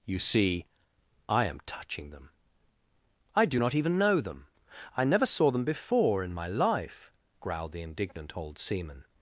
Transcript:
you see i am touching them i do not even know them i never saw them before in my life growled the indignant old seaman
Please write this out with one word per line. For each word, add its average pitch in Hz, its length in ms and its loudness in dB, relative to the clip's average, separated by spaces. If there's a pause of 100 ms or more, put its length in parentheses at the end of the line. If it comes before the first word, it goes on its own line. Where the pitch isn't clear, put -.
you 95 140 -2
see 92 460 4 (640)
i 110 160 4
am 71 200 -6
touching - 440 -12
them 69 220 -20 (1040)
i 220 100 6
do 127 140 0
not 120 180 2
even 160 220 2
know 196 240 4
them 78 240 -8 (500)
i 127 80 2
never 185 220 4
saw 156 260 4
them 123 140 0
before 147 580 2
in 90 100 -6
my 85 140 -4
life 120 640 -2 (300)
growled 82 300 -6
the 85 100 -8
indignant 82 560 -8
old 78 200 -8
seaman 80 460 -6 (180)